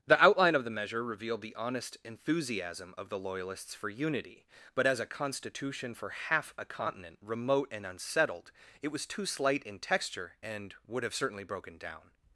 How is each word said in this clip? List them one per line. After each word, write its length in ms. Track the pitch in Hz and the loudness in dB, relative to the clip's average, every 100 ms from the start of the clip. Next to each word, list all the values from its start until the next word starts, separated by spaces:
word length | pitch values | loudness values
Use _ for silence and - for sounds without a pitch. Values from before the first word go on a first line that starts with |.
| - | 8
The 140 | 151 | 10
outline 340 | 175 196 180 | 10 10 8
of 80 | 151 | 6
the 80 | 117 | 2
measure 320 | 110 104 113 | -4 -2 -2
revealed 380 | 120 104 113 113 | -4 -4 -4 -4
the 140 | 110 | -4
honest 400 | 104 117 127 - - | -6 -4 -4 -6 -12
enthusiasm 920 | 117 110 - 170 127 104 87 82 90 - | -14 -6 0 0 0 -2 -4 -8 -12 -12
of 120 | 98 | -6
the 100 | 101 | -4
Loyalists 560 | 95 95 92 95 - | -4 -4 -4 -8 -10
for 140 | - 104 | -8 -8
unity, 580 | 104 156 127 87 - _ - - | -2 -2 -2 -4 -16 _ -20 -4
but 140 | - 131 | 2 4
as 120 | 123 | 2
a 60 | |
constitution 880 | 110 - 143 123 113 - 139 135 123 | -2 -4 -4 -4 -8 -6 -6 -6 -8
for 160 | 113 98 | -6 -8
half 460 | - - 160 - - | -8 0 0 0 -12
a 80 | |
continent, 540 | 104 - 110 - 85 - | -12 -4 -4 -4 -16 -16
remote 460 | 104 113 123 139 143 | -6 -4 2 2 0
and 140 | 107 | -8
unsettled, 680 | 95 92 - 165 156 87 - - - - | -10 -10 -2 2 2 0 -12 -20 -20 -8
it 60 | 147 | -6
was 180 | 147 | -4
too 220 | - - - | -6 -6 -4
slight 360 | - 135 139 | 2 2 2
in 140 | 104 98 | -2 -12
texture 600 | - - - - 87 - | -2 -2 0 -8 -10 -10
and 320 | 107 107 101 - - | -10 -8 -10 -14 -6
would 160 | 123 | -4
have 100 | 117 | -2
certainly 300 | - 135 101 | -2 -2 -4
broken 340 | 95 95 - 82 | -6 -8 -8 -12
down. 340 | 87 78 - _ _ | -12 -12 -18 _ _